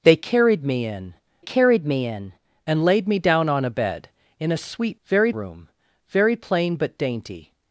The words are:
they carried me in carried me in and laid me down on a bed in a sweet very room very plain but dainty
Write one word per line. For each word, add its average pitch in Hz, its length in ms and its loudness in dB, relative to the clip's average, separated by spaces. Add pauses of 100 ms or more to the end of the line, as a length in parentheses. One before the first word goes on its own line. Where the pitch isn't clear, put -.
they 165 120 8
carried 233 480 0
me 127 220 -2
in 95 280 -8 (260)
carried 247 460 2
me 135 200 -2
in 101 260 -8 (340)
and 156 200 0
laid 190 220 2
me 208 120 0
down 160 300 2
on 139 160 0
a 123 60 -2
bed 101 380 -4 (300)
in 160 120 -4
a 165 60 0
sweet - 480 -8
very 214 280 2
room 90 400 -10 (380)
very 220 280 2
plain 175 400 -2
but 151 220 -4
dainty 110 540 -6 (180)